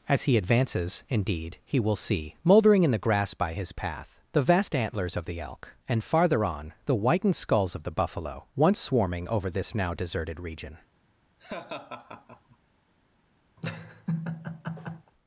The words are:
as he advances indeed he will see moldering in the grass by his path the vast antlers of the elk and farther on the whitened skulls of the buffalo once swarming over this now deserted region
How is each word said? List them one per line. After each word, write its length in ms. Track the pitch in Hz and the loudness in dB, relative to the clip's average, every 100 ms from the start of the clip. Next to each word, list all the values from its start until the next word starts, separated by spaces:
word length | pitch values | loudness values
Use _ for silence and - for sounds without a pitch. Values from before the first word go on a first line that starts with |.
| - | 0
as 140 | 139 | 0
he 140 | - 117 | 4 2
advances 640 | 90 120 131 - 87 - - | 4 2 2 0 -2 -4 -2
indeed 480 | 117 98 85 82 - | -2 0 -2 -4 -12
he 160 | _ 139 | _ 0
will 160 | 104 | 2
see 400 | 104 - 90 78 - | 0 0 0 -4 -4
moldering 400 | 160 208 214 202 | 6 8 8 6
in 80 | 165 | 4
the 60 | 110 | 2
grass 360 | 113 101 101 | 2 2 2
by 200 | - 82 | -2 -4
his 180 | 82 92 | -4 -6
path 480 | - 92 76 - - _ | -6 -8 -8 -14 -20 _
the 100 | 151 | 0
vast 340 | 135 175 202 139 | 4 4 2 0
antlers 400 | 110 104 90 - | -2 -2 -2 -4
of 120 | 82 | -6
the 140 | 82 | -8
elk 360 | 71 - - _ - | -10 -14 -18 _ -2
and 160 | 117 | -2
farther 400 | - 160 175 123 98 | 2 2 4 4 2
on 280 | 76 78 - - | -2 -10 -10 -2
the 100 | 117 | 0
whitened 400 | 113 175 208 - | 2 2 2 0
skulls 380 | - 113 95 87 | 2 2 2 -4
of 80 | |
the 80 | 85 | -6
buffalo 540 | 82 87 - 78 65 - - | -4 -4 -4 -8 -10 -12 0
once 240 | 160 208 | 2 2
swarming 480 | - 127 92 87 85 | 0 0 0 -2 -2
over 220 | 110 92 | -2 -2
this 240 | 92 87 | -4 -4
now 200 | 107 90 | -2 -2
deserted 460 | 85 87 90 80 78 | -4 -4 -4 -4 -8
region 380 | 87 80 - 76 _ _ _ _ _ _ - 185 147 147 - 147 - 110 _ - _ _ _ _ _ _ _ _ _ _ _ _ - - - - - 165 170 - - - - 165 - - _ _ | -10 -10 -14 -16 _ _ _ _ _ _ -14 -14 -10 -14 -12 -18 -16 -20 _ -20 _ _ _ _ _ _ _ _ _ _ _ _ -10 -10 -16 -12 -6 -4 -4 -8 -10 -12 -12 -10 -12 -14 _ _